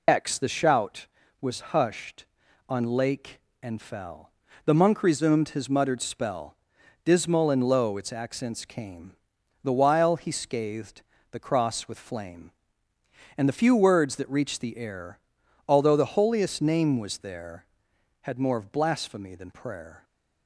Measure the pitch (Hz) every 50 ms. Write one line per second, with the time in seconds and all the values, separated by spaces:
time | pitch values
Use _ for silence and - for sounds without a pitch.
0 | _ - 143 107 _ - - - 139 123 - - - 160 143 120 104 - - -
1 | - _ _ _ _ _ _ _ - 127 117 - - - - 160 131 110 98 -
2 | - - _ - - _ _ _ _ _ _ _ _ - 131 123 120 117 120 127
3 | 131 135 139 139 - - - _ _ _ _ _ - 120 113 107 - - 120 101
4 | 92 87 80 78 - _ _ _ _ _ - - _ - 151 160 180 208 214 -
5 | - 175 151 127 156 160 156 156 151 - - 147 123 123 139 139 139 131 127 123
6 | - - - - 127 107 95 82 73 - _ _ _ _ _ _ _ _ _ _
7 | _ 160 175 180 - 165 170 165 160 151 139 131 123 123 131 131 120 107 101 101
8 | 98 - 127 113 117 113 - - 131 117 110 - - - - - 113 101 87 85
9 | 85 92 - _ _ _ _ _ _ _ _ _ - 135 123 127 139 143 151 165
10 | 165 170 170 156 - 170 - - - _ - 117 110 104 107 110 104 - _ -
11 | _ _ _ _ _ _ - 113 - - 147 127 117 113 - - - - 113 -
12 | - - 131 113 101 90 85 85 82 85 _ _ _ _ _ _ _ _ _ _
13 | _ _ _ _ - - - - 139 139 127 - 233 240 254 220 190 190 185 170
14 | 151 135 - - 135 - 135 143 143 - - - - 117 - 113 120 107 98 92
15 | 87 87 - _ _ _ _ _ _ _ _ _ _ - 143 143 139 151 147 147
16 | 135 - - 208 208 226 233 220 190 165 - - 151 151 160 165 160 151 135 120
17 | 104 95 - - - 101 90 85 85 85 82 85 _ _ _ _ _ _ _ _
18 | _ _ _ _ _ - 127 120 135 131 127 113 101 98 - 147 156 165 151 -
19 | - - - 104 98 92 92 87 92 90 _ - - 127 104 87 78 82 85 -
20 | _ _ _ _ _ _ _ _ _